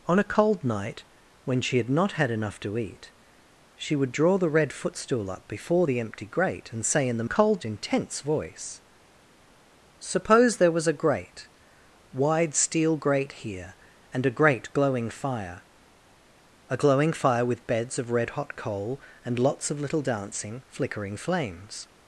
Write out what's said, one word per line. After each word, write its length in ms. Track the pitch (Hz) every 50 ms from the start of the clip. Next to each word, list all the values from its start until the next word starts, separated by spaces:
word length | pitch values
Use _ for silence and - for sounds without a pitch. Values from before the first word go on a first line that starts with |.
| _
On 100 | - 170
a 60 | 202 202
cold 400 | - - - 214 214 214 175 -
night, 400 | 123 110 101 98 113 151 - - - - - _ _ _ _ _
when 160 | 143 127 127
she 160 | 117 - 127
had 120 | 123 113 117
not 240 | 135 160 190 202 -
had 180 | 156 151 120
enough 280 | 117 110 110 104 - -
to 160 | - 107 101
eat, 340 | 120 113 87 90 - - - - _ - - _ - - _ - _ - _ _
she 200 | - - - 156
would 160 | 139 139 127
draw 260 | 120 - 151 175 196
the 120 | 190 185 160
red 240 | 143 160 151 131 -
footstool 560 | - - 175 - - - - 139 117 101 95
up 180 | 92 - -
before 400 | - 113 - - - 170 180 180
the 140 | 151 127 120
empty 260 | 117 104 - - 107
grate, 460 | 98 - 160 180 170 95 87 - -
and 140 | - 113 110
say 220 | - - 135 135
in 100 | 127 117
the 120 | 113 117
cold 400 | 117 - - 214 214 214 180 -
intense 580 | 113 107 - - - - 240 - - - -
voice: 600 | - 143 156 127 85 78 - - - - - - _ _ _ - - - - - - _ - _ - _ - - _ _ _ - - - - -
"Suppose 580 | - - - 185 - - 220 233 247 240 202
there 140 | - 185 170
was 160 | 160 170 156
a 100 | 165 151
grate, 500 | 143 - 156 127 95 90 - - - - - - _ - - - - - - - - - _
wide 440 | - 127 135 151 160 160 170 156 139
steel 420 | - - - - 165 156 160 160
grate 360 | 147 - 147 139 139 139 139 -
here, 420 | - - 110 98 90 87 92 - - - - - - - -
and 140 | - 131 123
a 120 | 135 117
great 360 | - 151 156 135 107 - - -
glowing 380 | 139 139 139 131 123 117 110
fire 540 | - - - 139 127 113 98 87 87 95 - _ _ _ _ _ _ _ _ _ - _ _ _ _ _ _ _ _ _ _ -
a 60 | 131
glowing 360 | 123 - 143 135 135 151 160 156
fire 320 | - - 139 120 117 123
with 220 | 123 120 - -
beds 320 | - 127 113 120 127 - -
of 100 | 123 117
red 220 | 120 120 117 113
hot 240 | - 147 143 - -
coal 460 | - - 120 104 101 101 113 135 - - - - - -
and 140 | 123 123 117
lots 320 | 123 139 165 - - -
of 100 | 160 143
little 220 | 147 135 - 156 135
dancing, 600 | 135 120 104 98 107 - - - 104 113 131 -
flickering 500 | _ - - 139 120 - 107 104 98 104
flames. 720 | 101 - - 180 175 143 101 82 87 101 107 - - - _ _ _ _